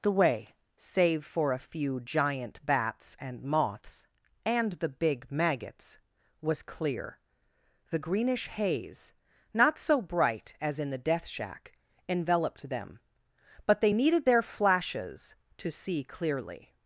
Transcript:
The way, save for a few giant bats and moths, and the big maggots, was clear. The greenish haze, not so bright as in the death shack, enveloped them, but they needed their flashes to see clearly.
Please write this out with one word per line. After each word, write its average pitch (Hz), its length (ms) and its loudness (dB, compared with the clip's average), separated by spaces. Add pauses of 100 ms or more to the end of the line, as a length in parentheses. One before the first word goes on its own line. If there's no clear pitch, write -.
The 208 80 4
way, 156 360 4 (300)
save 165 460 2
for 147 300 0
a 131 60 -2
few 139 400 -4
giant 139 640 -4
bats 127 540 0
and 127 240 -10
moths, 135 640 -2 (360)
and 226 300 0
the 160 160 -4
big 135 420 -2
maggots, 143 680 -2 (420)
was 156 220 0
clear. 131 560 -6 (720)
The 160 80 -2
greenish 226 480 -2
haze, 143 680 -4 (400)
not 262 240 4
so 285 240 2
bright 151 580 0
as 151 200 -2
in 143 100 -2
the 135 80 -4
death 156 300 0
shack, - 500 -10 (320)
enveloped 170 600 0
them, 104 300 -6 (680)
but 208 140 4
they 208 120 4
needed 277 360 4
their 240 180 6
flashes 170 920 0 (220)
to 170 140 -4
see 165 320 -2
clearly. 131 720 -6 (100)